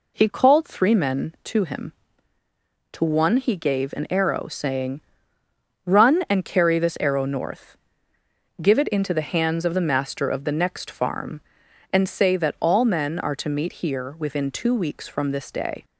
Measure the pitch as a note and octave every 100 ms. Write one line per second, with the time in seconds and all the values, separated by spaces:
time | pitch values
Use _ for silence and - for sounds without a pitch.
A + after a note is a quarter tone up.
0 | _ - G#3+ - C4 D4+ - - F#3 A3+
1 | C#3 C3+ D#3 _ - A3 D#3 - - _
2 | _ _ _ _ _ _ _ _ _ -
3 | D#3+ D#3 D#3+ B3 B3+ F#3 D3 C3+ C#3 -
4 | D3 F#3+ F#3 - - - C#3 C3 C3 C#3
5 | _ _ _ _ _ _ _ _ - G3
6 | A#3+ E4 - G3 - F#3+ E3+ E3 E3+ -
7 | C#3+ C#3 C3+ C#3 - - - _ _ _
8 | _ _ _ _ _ - E3 A3+ D4 G3+
9 | G3 D#3+ D3+ E3+ D#3+ E3 E3+ F3 E3 C3+
10 | C3+ - C#3 C3+ C#3+ D3+ F3+ - - -
11 | - - - D3+ _ _ _ _ _ F#3+
12 | F#3+ - F#3+ F#3 D#3 - E3 G3 B3 E3+
13 | D3 E3+ - C#3+ D3+ D3 D#3 - D#3+ C3+
14 | B2+ D#3+ D3+ C#3+ C#3 - A#3 A#3+ D#3+ -
15 | - - C#3+ C#3 - - G#1+ - _